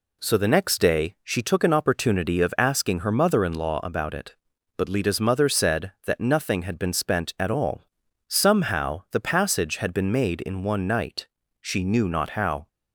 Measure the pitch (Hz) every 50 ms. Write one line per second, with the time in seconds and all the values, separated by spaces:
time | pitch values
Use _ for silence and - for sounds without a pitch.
0 | _ _ _ _ - - 117 98 101 104 143 185 - - - - 101 87 82 78
1 | 78 90 - _ _ - - 127 117 - 196 185 - 175 156 151 - - 123 -
2 | - 123 101 92 82 82 87 87 87 87 - - 120 135 139 - - - 95 85
3 | 85 104 107 127 160 180 165 120 95 85 82 80 80 80 78 - - 90 82 85
4 | 78 76 71 69 - - _ _ _ _ _ _ _ _ _ - 92 - 95 104
5 | 92 104 95 - 107 113 127 135 147 139 - - 104 87 80 80 87 95 _ _
6 | _ - - - - 120 147 156 - - 110 90 87 98 87 82 98 90 87 -
7 | - - 98 87 85 - - - 95 92 113 147 127 78 - - _ _ _ _
8 | _ _ _ _ _ _ - - - 196 220 208 160 120 104 76 71 67 76 90
9 | _ _ - 113 - - - 180 202 190 - - 87 78 - - 110 95 87 98
10 | 95 95 107 135 131 92 85 - - - 95 92 92 104 107 101 92 92 113 117
11 | 80 67 _ - - _ _ _ _ _ _ _ _ - - 101 90 92 107 120
12 | 110 87 82 80 73 - - 107 101 87 76 73 78 _ _ _ _ _